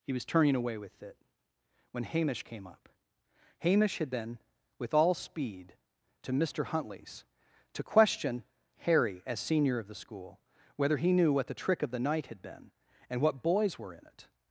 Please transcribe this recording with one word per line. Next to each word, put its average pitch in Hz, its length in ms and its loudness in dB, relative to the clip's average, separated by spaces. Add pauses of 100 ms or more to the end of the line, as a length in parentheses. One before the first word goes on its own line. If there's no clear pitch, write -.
He 135 100 -4
was 127 120 -4
turning 151 300 4
away 120 220 -2
with 104 260 -14
it, 101 140 -16 (720)
when 123 120 -4
Hamish 151 400 -2
came 104 220 -12
up. - 240 -20 (680)
Hamish 196 400 4
had 147 100 -2
been 117 300 -6 (400)
with 123 140 -4
all 160 200 6
speed 104 600 -6 (500)
to 131 100 -4
Mister 151 320 0
Huntley's, - 580 -8 (500)
to 143 100 -6
question 135 600 4 (340)
Harry, 120 480 2
as 120 140 -6
senior 143 380 2
of 107 100 -6
the 104 80 -14
school, 92 440 -14 (360)
whether 143 220 0
he 170 160 2
knew 175 180 6
what 139 140 2
the - 80 -8
trick - 300 0
of 127 80 -4
the 120 80 -4
night 147 280 -2
had 101 140 -14
been, 92 300 -16 (400)
and 127 100 -2
what 139 220 0
boys 196 340 0
were 95 160 -12
in 82 140 -18
it. - 200 -20 (240)